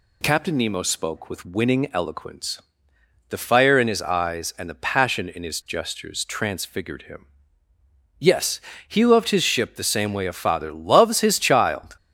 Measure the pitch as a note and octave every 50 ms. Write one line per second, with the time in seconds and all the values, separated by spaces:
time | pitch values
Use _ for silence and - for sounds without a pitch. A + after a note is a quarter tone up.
0 | _ _ _ _ - - D3 D#3+ D#3 F#3+ D#3+ C3 A#2 A2 G2+ F2+ F2+ - - -
1 | - E2 D#2+ - - - F#2 - - F2 F2 G#2 A#2 B2 B2+ C3 C#3 - - F2+
2 | E2+ D#2 D2+ - - E2 D#2+ - - - - - _ _ _ _ _ _ _ _
3 | _ _ _ _ _ _ - F#2+ - - A#2+ B2 C3 C#3 C#3 C3 A#2+ A2+ G2+ F2+
4 | D#2+ - F2+ F2 F2 E2+ E2+ E2+ D#2+ - - - F#2 E2+ D#2 _ - - - C#3
5 | C3 A#2+ - - F#2 F2 - E2+ F2 E2 D2+ - _ - - E2+ D#2+ - - -
6 | - D#2+ D2+ - - - - - A2 G#2 G2 E2+ - - - G2 E2+ - D2 C2+
7 | - - D2+ - - _ _ _ _ _ _ _ _ _ _ _ _ _ _ _
8 | _ _ _ _ C3+ F3 E3+ - - - - - - - - - - _ - G3+
9 | A#3 A#3+ A3+ A3+ A3 - G#3+ F3+ D3+ - - C3 A2 - _ - - - - A2
10 | G#2 G#2 G2+ G2 F#2+ F2+ E2+ - - F#2+ E2 D#2+ D2+ D#2 D2+ D#2+ D#2+ F2+ B2 F3+
11 | A3+ G#3+ A3+ - - G#3+ F#3 - - - C#3 B2 G2+ E2 D2 - - - - _
12 | _ _